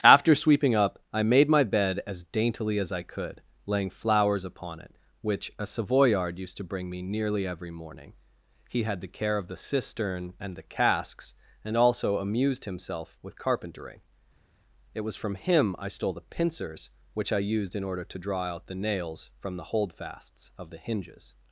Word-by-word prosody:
After 140 Hz, +3 st, +12 dB
sweeping 145 Hz, -3 st, +5 dB
up, 105 Hz, -2 st, +3 dB, 0.2 s
I 110 Hz, -, +2 dB
made 125 Hz, +7 st, +7 dB
my 150 Hz, -1 st, +7 dB
bed 100 Hz, -4 st, +2 dB
as 95 Hz, -4 st, -6 dB
daintily 110 Hz, +3 st, 0 dB
as 95 Hz, -4 st, -2 dB
I -, -, -3 dB
could, -, -, -8 dB, 0.3 s
laying 100 Hz, -2 st, 0 dB
flowers 105 Hz, -2 st, +3 dB
upon 95 Hz, -, -9 dB
it, -, -, -19 dB, 0.3 s
which 105 Hz, -2 st, -2 dB
a 105 Hz, -, -3 dB
Savoyard 110 Hz, -7 st, +3 dB
used 95 Hz, 0 st, -8 dB
to 100 Hz, -, -6 dB
bring 90 Hz, 0 st, -6 dB
me 90 Hz, 0 st, -7 dB
nearly 105 Hz, +1 st, -1 dB
every 90 Hz, -1 st, -6 dB
morning. 80 Hz, -2 st, -13 dB, 0.5 s
He 120 Hz, -, -1 dB
had 100 Hz, -5 st, -2 dB
the 95 Hz, -, -8 dB
care 105 Hz, +3 st, -1 dB
of 100 Hz, -4 st, -5 dB
the 95 Hz, -, -9 dB
cistern 95 Hz, -9 st, -3 dB
and 100 Hz, -3 st, -7 dB
the 80 Hz, -, -13 dB
casks, -, -, 0 dB, 0.3 s
and 110 Hz, +2 st, -2 dB
also 120 Hz, -4 st, +4 dB
amused 125 Hz, +7 st, 0 dB
himself 90 Hz, -4 st, -6 dB
with -, -, -13 dB
carpentering; -, -, -4 dB, 0.9 s
it -, -, -3 dB
was 110 Hz, 0 st, -3 dB
from 100 Hz, -2 st, -4 dB
him 135 Hz, -, +3 dB
I 100 Hz, -, -6 dB
stole 95 Hz, -2 st, -2 dB
the 85 Hz, -, -10 dB
pincers 165 Hz, -, -3 dB, 0.2 s
which -, -, -2 dB
I -, -, +3 dB
used 100 Hz, -1 st, -1 dB
in 100 Hz, -, -2 dB
order 90 Hz, -2 st, -4 dB
to 95 Hz, -, -10 dB
draw 95 Hz, 0 st, -3 dB
out 85 Hz, -2 st, -7 dB
the 95 Hz, -, -7 dB
nails 95 Hz, -5 st, -3 dB
from 95 Hz, -2 st, -7 dB
the -, -, -9 dB
holdfasts 105 Hz, -6 st, -5 dB
of 90 Hz, -2 st, -12 dB
the 80 Hz, -, -12 dB
hinges. 95 Hz, -1 st, -7 dB
100 Hz, 185 wpm, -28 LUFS, 90-110 Hz, 0.9 s, After